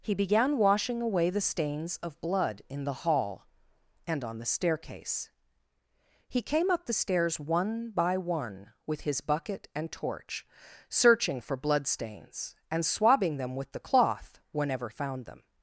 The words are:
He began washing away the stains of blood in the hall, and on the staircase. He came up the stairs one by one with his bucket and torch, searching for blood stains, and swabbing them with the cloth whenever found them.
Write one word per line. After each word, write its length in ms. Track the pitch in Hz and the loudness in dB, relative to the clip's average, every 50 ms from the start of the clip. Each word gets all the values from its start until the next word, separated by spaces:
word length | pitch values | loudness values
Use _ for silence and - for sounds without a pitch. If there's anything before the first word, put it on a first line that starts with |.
He 140 | - - 202 | 0 0 2
began 420 | 175 202 175 202 214 247 285 294 | 2 2 4 4 4 4 4 4
washing 440 | 247 208 196 202 208 - - 240 233 | 4 4 4 4 4 2 -2 -2 -2
away 280 | 240 233 202 175 170 175 | -2 0 2 2 2 2
the 120 | 180 202 | 2 0
stains 560 | - - - - 151 147 147 151 160 175 - | -2 -2 -2 -2 -2 -2 -2 -4 -4 -6 -6
of 220 | - - 170 147 _ | -6 -8 -10 -8 _
blood 420 | - 170 190 196 170 120 104 107 - _ | -4 -2 0 2 0 0 -2 -6 -10 _
in 160 | 135 143 139 | -6 -4 -4
the 200 | 139 131 - - | -4 -4 -2 0
hall, 420 | 170 156 139 110 101 98 - _ - _ _ _ _ _ _ _ _ _ _ _ | 2 2 2 2 -2 -6 -10 _ -20 _ _ _ _ _ _ _ _ _ _ _
and 160 | - 160 143 123 | -4 -4 -2 -2
on 160 | 113 113 113 | -4 -6 -6
the 60 | 117 | -4
staircase. 840 | - - - 185 170 160 151 - - 110 85 - - - - - - _ _ _ _ _ _ _ _ _ _ _ _ _ _ _ _ _ _ _ | -6 -4 0 2 0 0 0 -4 -12 -12 -10 -8 -8 -8 -8 -8 -12 _ _ _ _ _ _ _ _ _ _ _ _ _ _ _ _ _ _ _
He 140 | _ - 247 | _ -4 -2
came 300 | 233 - 294 311 349 381 | -2 2 2 2 4 4
up 140 | 359 330 _ | 2 0 _
the 80 | - 226 | -4 -4
stairs 460 | - - - 185 175 170 170 160 - | -4 0 0 2 2 2 2 0 -4
one 520 | 147 151 165 170 185 214 226 226 233 233 | -2 0 0 0 2 0 -2 -4 -6 -4
by 260 | 202 180 170 180 185 | -2 0 0 2 0
one 560 | 190 175 170 170 156 127 110 98 92 101 107 _ _ _ | 0 -2 -2 -2 -2 -2 -6 -8 -12 -14 -18 _ _ _
with 140 | - 156 - | -6 -6 -2
his 200 | - 151 139 - | -2 -2 -2 -2
bucket 460 | _ - 147 165 _ - 196 - - _ _ | _ -2 -2 -2 _ -6 -8 -8 -10 _ _
and 160 | 156 160 160 | -6 -6 -6
torch, 560 | - - - 131 101 - - - - - - _ _ - - - - - - _ | -6 -4 -4 -4 -4 -6 -8 -10 -10 -10 -10 _ _ -20 -20 -20 -20 -20 -16 _
searching 500 | - - - 240 233 233 - 180 143 123 | -2 4 6 6 6 6 2 -2 -2 -4
for 160 | - - 139 | -4 -4 -6
blood 300 | 127 - 147 147 147 139 | -2 0 2 2 2 2
stains, 680 | - - - - 110 107 90 - - - - - - - _ _ _ | -2 -4 -4 -4 -8 -8 -14 -16 -16 -12 -12 -12 -12 -12 _ _ _
and 140 | - 165 160 | -2 -2 0
swabbing 520 | - - - 214 226 262 247 202 165 151 | -2 0 4 4 4 6 4 2 -2 0
them 180 | 135 127 127 131 | -2 -4 -4 -4
with 180 | 131 135 _ - | -6 -6 _ -8
the 60 | 120 | -12
cloth 600 | - - - 262 220 127 104 - - - - - _ _ | -4 4 4 6 6 4 2 -4 -8 -18 -20 -20 _ _
whenever 380 | - 147 147 143 135 120 127 110 | -2 -2 0 0 0 -2 -4 -8
found 360 | - - 147 139 131 131 120 | -6 -4 -4 -4 -4 -6 -8
them. 200 | - - - _ _ _ _ | -12 -16 -18 _ _ _ _